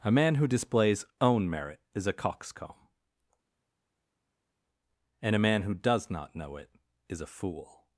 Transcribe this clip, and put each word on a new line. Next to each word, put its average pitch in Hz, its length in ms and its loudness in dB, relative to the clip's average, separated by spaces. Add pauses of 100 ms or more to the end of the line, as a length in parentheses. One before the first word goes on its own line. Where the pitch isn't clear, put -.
A 104 80 2
man 151 240 4
who 143 120 2
displays 113 580 2 (140)
own 120 280 4
merit 76 320 -6 (140)
is 98 140 -4
a 95 60 0
coxcomb, - 760 -8 (2250)
and 110 140 0
a 104 40 2
man 107 220 2
who 98 140 -4
does 117 340 0
not 78 260 -10
know 73 220 -10
it - 140 -18 (360)
is 82 140 -10
a 76 60 -10
fool. - 580 -12 (120)